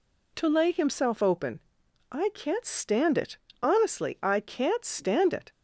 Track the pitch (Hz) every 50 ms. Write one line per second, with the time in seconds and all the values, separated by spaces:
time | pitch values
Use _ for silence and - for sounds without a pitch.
0 | _ _ _ _ _ _ _ - - 320 302 320 320 349 339 - 311 285 - -
1 | 277 240 220 - 208 190 175 175 - 127 110 156 _ _ _ _ _ _ _ _
2 | _ _ - 277 381 415 - - - 294 339 466 - - - - - - 208 226
3 | 311 339 254 165 - - - _ _ - - _ - 269 359 440 453 - - -
4 | 160 131 - _ - 190 196 214 214 - - - 247 311 427 480 - - - -
5 | - 185 202 311 392 359 - - - - _ _